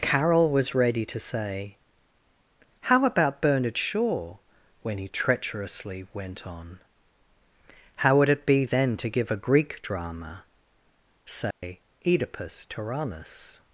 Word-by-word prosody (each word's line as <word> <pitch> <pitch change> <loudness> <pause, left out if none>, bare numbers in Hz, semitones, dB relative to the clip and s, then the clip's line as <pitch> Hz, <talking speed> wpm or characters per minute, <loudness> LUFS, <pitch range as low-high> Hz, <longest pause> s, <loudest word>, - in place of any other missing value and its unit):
Carol 165 +3 +4
was 135 -2 +1
ready 120 -3 +2
to 115 - -7
say, 100 -3 -4 1.0
"How 255 +1 +5
about 165 - +2
Bernard 130 -6 +2
Shaw?" 210 - -1 0.4
when 110 -3 -5
he 95 0 -8
treacherously 100 -5 -3
went 95 -1 -10
on, 85 +1 -14 1.2
"How 135 0 +6
would 145 0 +6
it 145 0 +2
be 135 -1 +5
then 125 -2 +1
to 115 - -3
give 120 0 -1
a 110 - -1
Greek 140 +8 +2
drama 85 -4 -8 0.8
say 90 0 -6 0.2
'Oedipus 175 0 -1
Tyrannus'?" 110 - -8
120 Hz, 120 wpm, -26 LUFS, 95-140 Hz, 1.2 s, How